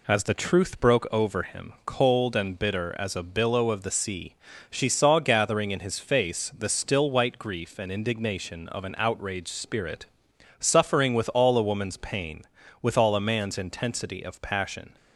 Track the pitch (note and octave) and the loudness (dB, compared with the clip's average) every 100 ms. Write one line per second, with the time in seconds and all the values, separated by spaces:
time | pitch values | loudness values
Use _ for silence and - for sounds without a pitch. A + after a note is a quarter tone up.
0 | - G#2 - G#2 - F3+ F#3 - A#2+ A#2+ | 2 0 2 -2 2 4 2 2 4 4
1 | - A2 G#2+ F#2+ - F#2 F2 - - - | 2 0 0 -2 -6 -10 -16 -14 -14 2
2 | C3 B2 B2 A2+ G2 F#2 G#2 F#2+ F2 - | 4 4 2 0 -2 -2 -2 -2 -6 -6
3 | G2 F2+ F2 G2+ A#2 A#2+ A#2 G2+ F#2+ - | -6 -6 -6 0 2 2 2 0 -2 -4
4 | - F#2 E2+ _ - - - - C3 - | -4 -6 -10 _ -20 -20 -12 -2 -2 4
5 | D3 D#3+ C3 A2+ G#2+ G#2+ G#2 F#2+ G2 - | 4 4 4 2 2 0 -2 -4 -6 -10
6 | - C#3 F2 - - - G#2 - - C#3 | 0 0 0 -4 -10 -6 -4 -4 0 2
7 | D3 B2+ A#2+ - - C#3+ - - F#2 G2 | 2 2 0 -4 -8 -6 -8 -10 -6 -4
8 | A2 A2+ A2+ F#2+ - E2+ E2 G2 F#2+ - | -4 -2 -4 -4 -8 -12 -10 -8 -8 -2
9 | A2+ A2+ F#2+ F#2 E2+ - - A2+ E2 - | -2 -2 -6 -8 -8 -12 -6 -6 -4 -8
10 | - _ _ _ - _ - D#3+ D#3+ D3+ | -14 _ _ _ -20 _ 4 4 4 2
11 | C3+ A#2 A2 B2 B2+ B2 G#2 G2+ F#2+ - | 4 2 2 4 6 6 2 0 -4 -8
12 | - G#2 E2 D#2 - _ - _ A#2+ B2 | -8 -8 -8 -12 -18 _ -20 _ 0 4
13 | A2 G#2 G#2 A2+ G2+ F#2+ F#2 - A#2+ - | 4 4 0 -2 -2 -6 -8 -6 -6 -4
14 | G#2+ F#2 F2+ - - G2+ F#2+ - - _ | -8 -8 -12 -12 -4 -2 -2 -8 -16 _
15 | _ | _